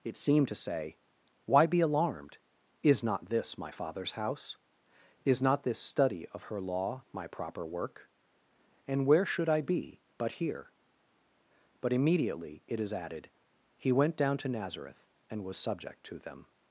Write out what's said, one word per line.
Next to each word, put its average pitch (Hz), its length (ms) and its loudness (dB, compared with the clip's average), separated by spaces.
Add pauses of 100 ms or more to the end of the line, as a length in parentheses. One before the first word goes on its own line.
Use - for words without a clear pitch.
It 110 140 -6
seemed 143 300 4
to - 80 -4
say, 80 420 -4 (480)
"Why 139 200 8
be 170 140 2
alarmed? 147 580 0 (440)
is 143 220 6
not 104 240 -2
this 113 300 -2
my 82 120 -8
Father's 87 440 -6
house; 113 440 -6 (680)
is 127 160 4
not 135 220 2
this 117 160 0
study 113 500 0
of - 160 -12
her 104 180 -6
law 95 500 -2
my 90 160 -8
proper 82 380 -8
work; 87 440 -8 (760)
and 135 200 0
where 165 180 6
should 165 240 -2
I 156 120 2
be 139 400 -4 (180)
but 117 140 -2
here?" 120 380 -4 (1080)
But 120 120 0
immediately 113 760 0
it 117 120 -4
is 104 140 -2
added, 80 380 -8 (460)
"He 131 160 0
went 147 240 4
down 139 220 2
to 143 100 -4
Nazareth 85 580 -8 (240)
and 107 140 -6
was 95 120 -6
subject - 480 -6
to 82 140 -12
them." 69 280 -14 (240)